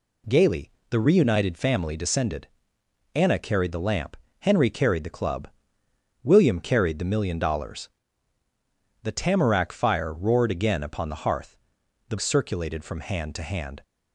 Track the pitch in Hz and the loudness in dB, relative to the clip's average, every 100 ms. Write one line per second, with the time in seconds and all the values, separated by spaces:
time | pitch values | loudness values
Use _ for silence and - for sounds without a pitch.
0 | _ _ 107 131 185 80 - _ _ 120 | _ _ 0 4 4 2 -8 _ _ 2
1 | 117 185 123 107 98 85 131 117 80 78 | 4 4 4 2 0 -2 -2 0 -2 -4
2 | - - 120 73 - _ _ _ _ _ | -2 -2 -2 -4 -12 _ _ _ _ _
3 | _ 147 185 95 - 101 90 82 95 98 | _ 0 2 0 0 0 0 -2 -2 -2
4 | 69 - _ _ 190 202 120 - 131 85 | -4 -12 _ _ 2 4 2 2 0 0
5 | 71 - 90 67 78 _ _ _ _ _ | -4 -6 -4 -4 -10 _ _ _ _ _
6 | _ _ 120 202 156 87 - 123 87 78 | _ _ 4 6 6 0 0 2 2 0
7 | 87 107 98 82 82 76 58 - - _ | -2 0 -2 -2 -2 -2 -6 -12 -18 _
8 | _ _ _ _ _ _ _ _ _ _ | _ _ _ _ _ _ _ _ _ _
9 | 180 - 170 190 131 98 87 - 117 90 | -8 -4 0 2 4 4 0 0 0 0
10 | 80 80 101 120 117 87 110 85 73 - | -4 -4 0 2 2 0 0 0 -4 -6
11 | 78 76 120 71 - _ _ _ _ _ | -6 -4 -2 -2 -6 _ _ _ _ _
12 | _ 104 - 143 - 92 80 80 - 85 | _ -6 0 -2 0 -4 -4 -6 -8 -10
13 | - 92 78 73 73 95 71 69 _ _ | -6 -6 -4 -8 -6 -6 -6 -12 _ _
14 | _ | _